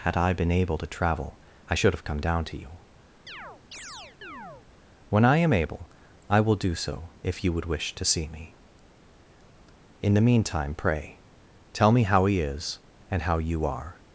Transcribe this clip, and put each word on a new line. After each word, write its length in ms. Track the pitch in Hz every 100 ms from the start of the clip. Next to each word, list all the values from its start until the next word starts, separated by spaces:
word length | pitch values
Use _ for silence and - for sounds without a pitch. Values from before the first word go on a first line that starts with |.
Had 140 | 90 90
I 160 | 87
been 180 | 90 85
able 280 | 87 90 78
to 80 | 82
travel 520 | - 87 78 71 - - - -
I 60 |
should 200 | - 104
have 120 | 85
come 160 | - 76
down 240 | 82 85
to 160 | 80 -
you. 220 | 65 - - - - - - 1077 740 - - - - 960 640 - 1077 1077 784 554 - - - - -
When 160 | 104
I 140 | 120 156
am 120 | 170
able 400 | 101 76 - - - - - -
I 100 | 104
will 160 | 107
do 180 | 107 95
so 380 | 85 - - 85 -
if 220 | - -
you 80 | 92
would 140 | 82
wish 300 | 82 76 -
to 100 | -
see 240 | - 90 78
me. 260 | 78 80 - - _ - _ - _ _ _ - - - - - -
In 120 | 101
the 80 | 101
meantime 520 | 120 120 101 85 71
pray 460 | 78 92 78 76 - - - - - -
tell 180 | - 107
me 120 | 123
how 240 | 98 98 95
he 120 | 95
is, 400 | 71 71 - - - - -
and 140 | 92
how 160 | 85 82
you 260 | 80 80
are. 360 | 76 64 76 - -